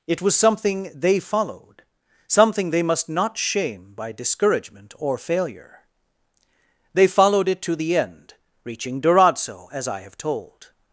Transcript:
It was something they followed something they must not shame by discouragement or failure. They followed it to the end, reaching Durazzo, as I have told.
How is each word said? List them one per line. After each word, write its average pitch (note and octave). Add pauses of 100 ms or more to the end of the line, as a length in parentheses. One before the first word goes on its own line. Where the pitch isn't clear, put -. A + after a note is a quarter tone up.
It E3
was F#3+
something G3+
they F3+
followed F3 (500)
something G#3
they E3
must E3
not G3
shame G2+
by A2
discouragement A#2
or C#3
failure. E3 (1120)
They F#3+
followed G3
it F#3
to E3
the D#3+
end, F2+ (280)
reaching B2
Durazzo, D#3+
as C3
I G2
have G2
told. B2+ (220)